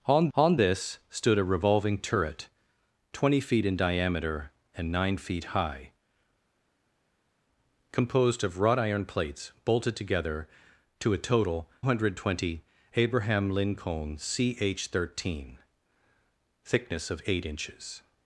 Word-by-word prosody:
On 155 +5 +6
on 160 +5 +6
this 95 - +2
stood 105 - +3
a 100 - +4
revolving 105 +2 +3
turret, - - -2 0.7
twenty 140 0 +4
feet 120 -5 +1
in 95 -2 0
diameter 85 -4 0 0.2
and 85 -2 -4
nine 95 +2 +1
feet 90 -2 -6
high, 70 -7 -2 2.0
composed 125 -1 +3
of 90 -3 -2
wrought 115 +5 +5
iron 105 -3 0
plates 75 -5 -5
bolted 115 0 +1
together 80 -6 -2 0.5
to - - +1
a - - +2
total 85 -8 0
hundred 110 -7 +1
twenty 90 -4 -3 0.3
ABRAHAM 115 -4 +2
LINCOLN 95 -6 -3
C 125 - 0
H. 95 -2 0
thirteen. 85 -7 -4 1.1
thickness - - -2
of - - -5
eight 90 -3 0
inches. 75 -3 -8
95 Hz, 120 wpm, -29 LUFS, 85-115 Hz, 2.0 s, On